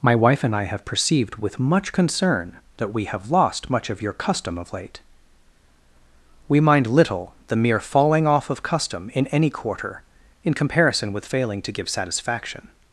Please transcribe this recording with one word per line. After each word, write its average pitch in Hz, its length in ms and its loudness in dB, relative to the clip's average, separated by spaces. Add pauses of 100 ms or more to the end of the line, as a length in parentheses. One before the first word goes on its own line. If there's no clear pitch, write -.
My 123 120 6
wife 117 280 4
and 110 120 0
I 104 80 -2
have 98 220 -8
perceived 120 500 0
with 104 240 -6
much 160 320 0
concern 160 640 0 (200)
that 107 160 -4
we 110 120 -2
have 101 240 -8
lost 156 400 2
much 120 220 -2
of 101 100 -6
your 104 120 -4
custom - 440 -4
of 87 160 -10
late. 95 280 -12 (1500)
We 147 120 4
mind 147 280 4
little 110 480 2 (140)
the 117 60 0
mere 113 240 4
falling 156 460 2
off 147 240 2
of 131 140 -4
custom 107 500 -4
in 135 140 0
any 147 240 2
quarter, - 500 -8 (420)
in 156 120 0
comparison 143 580 2
with 101 140 -6
failing 113 380 -2
to 110 100 -8
give 98 160 -6
satisfaction. - 800 -6 (240)